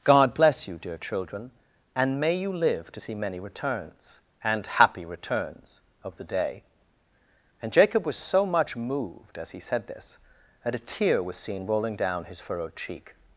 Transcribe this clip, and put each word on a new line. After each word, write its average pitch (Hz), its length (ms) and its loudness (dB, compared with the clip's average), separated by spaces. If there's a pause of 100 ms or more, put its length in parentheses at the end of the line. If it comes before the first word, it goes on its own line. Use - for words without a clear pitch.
God 139 300 8
bless 156 340 4
you, 85 120 -8
dear 85 180 -8
children, 101 540 -6 (440)
and 135 240 2
may 160 160 2
you 190 160 -4
live 151 420 0
to 104 80 -10
see 110 160 -8
many 98 260 -4
returns, 101 800 -8 (240)
and 110 200 0
happy - 400 4
returns, 87 760 -6 (240)
of 92 100 -10
the - 100 -14
day;" 85 380 -2 (960)
and 117 120 -6
Jacob 185 340 6
was 143 80 -2
so 196 320 2
much 170 300 0
moved 120 600 -6
as 82 140 -8
he - 80 -12
said - 300 -4
this, - 300 -14 (440)
that 120 140 -2
a - 20 -4
tear 151 420 2
was 90 140 -4
seen 95 320 -6
rolling 107 300 0
down 92 260 0
his 87 160 -12
furrowed 85 380 -6
cheek. - 400 -12 (200)